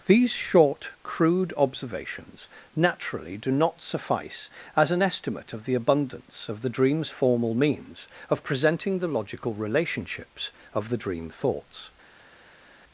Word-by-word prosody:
These 235 +5 +7
short, 155 -9 +4
crude 175 +2 +2
observations 135 -2 -3 0.3
naturally 90 +5 0
do 125 +5 -3
not 160 +5 +2
suffice - - -4 0.3
as 155 +1 +6
an 175 +2 +3
estimate 185 -9 -2
of 110 -1 -10
the 130 - +1
abundance 130 +2 -1
of 110 -1 -7
the 130 - -2
dream's 135 +5 +2
formal 120 -4 +2
means 140 +3 0 0.2
of - - 0
presenting 155 +7 +1
the 180 -2 -2
logical 110 0 -4
relationships 110 +10 -3 0.2
of 110 0 -3
the 120 - 0
dream 80 -7 -6
thoughts. - - -5
135 Hz, 130 wpm, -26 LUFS, 115-165 Hz, 0.3 s, These